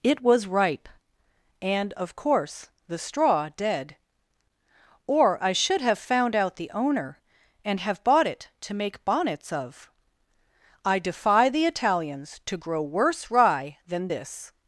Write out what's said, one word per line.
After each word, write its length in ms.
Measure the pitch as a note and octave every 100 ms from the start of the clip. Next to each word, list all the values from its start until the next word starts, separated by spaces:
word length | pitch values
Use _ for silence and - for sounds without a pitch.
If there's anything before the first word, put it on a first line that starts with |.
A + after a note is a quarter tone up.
It 200 | B3 D4
was 240 | B3 A#3+ G3+
ripe, 420 | F#3+ F#3+ C#3 - _ _ _ _ _ _ _
and, 320 | F#3+ G3 G3+
of 220 | - F3+
course, 540 | - D4 C4 D3 - - _ -
the 100 | E3+
straw 520 | - C#4 D#4 E3 D3+
dead; 480 | - G#3+ D#3+ C#3 - _ _ _ _ _ _ _ _ _ _
or 320 | - D4 A#3+ F3
I 100 | F#3+
should 280 | F#3 - F#4+
have 180 | B3 G#3
found 360 | - B3 A#3+
out 200 | G#3+ F#3+
the 160 | - E3+
owner, 480 | G3+ C4+ C4+ C3+ - _ _ _ _
and 160 | G#3 G3
have 220 | F#3+ F#3+
bought 220 | A#3+ D4
it 240 | B3+ - - _
to 120 | -
make 320 | G3+ G#3 -
bonnets 480 | - B3+ D#4+ D3+ -
of! 380 | D3+ B2+ - - _ _ _ _ _ _ _ _ _
I 140 | G3 F#3+
defy 520 | F3+ - G#3+ G#3 C4
the 180 | D4 E4
Italians 760 | D#4+ A3+ F3+ D#3 C#3 D3 - -
to 100 | F3+
grow 240 | E3 D#3+
worse 480 | D3 E3+ D4 E4 -
rye 480 | A#3+ A3+ C#3+ C#3+ D3 -
than 220 | F3 F3+
this. 460 | C#3 B2+ - - _